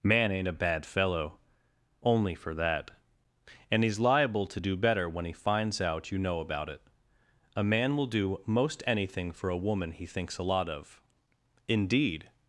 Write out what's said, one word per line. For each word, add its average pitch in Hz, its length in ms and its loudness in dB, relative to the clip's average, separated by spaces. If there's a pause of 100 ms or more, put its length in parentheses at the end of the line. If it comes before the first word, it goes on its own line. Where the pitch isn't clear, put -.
Man 110 280 4
ain't 95 160 0
a 87 160 -2
bad 82 200 0
fellow, 87 540 0 (640)
only 110 320 4
for 80 220 -8
that. 80 360 0 (760)
And 113 140 4
he's 107 160 0
liable 120 480 2
to - 120 -8
do 95 200 0
better 101 320 2
when 85 160 -4
he 85 80 -8
finds 104 480 -2
out 80 280 -2
you 98 80 -4
know 90 220 -2
about 76 300 -6
it. 71 120 -14 (720)
A 104 100 0
man 123 320 2
will 139 80 0
do 98 400 0
'most 127 400 0
anything 95 480 -2
for - 160 -4
a 90 140 -2
woman 95 280 -2
he 85 140 -10
thinks 87 320 -8
a 92 60 -6
lot 92 260 0
of." 73 320 -12 (680)
"Indeed!" 107 600 0 (180)